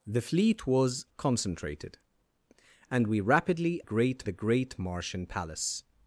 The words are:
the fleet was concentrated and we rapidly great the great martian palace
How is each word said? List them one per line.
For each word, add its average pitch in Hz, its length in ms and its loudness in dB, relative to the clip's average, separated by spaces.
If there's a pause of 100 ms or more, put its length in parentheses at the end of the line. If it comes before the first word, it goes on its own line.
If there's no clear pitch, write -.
the 110 160 0
fleet 214 440 2
was 131 400 2 (100)
concentrated 90 800 -4 (920)
and 123 160 2
we 107 140 2
rapidly 170 600 2
great 120 460 0
the 104 80 -4
great 120 460 0
martian 90 480 -4
palace - 580 -8 (220)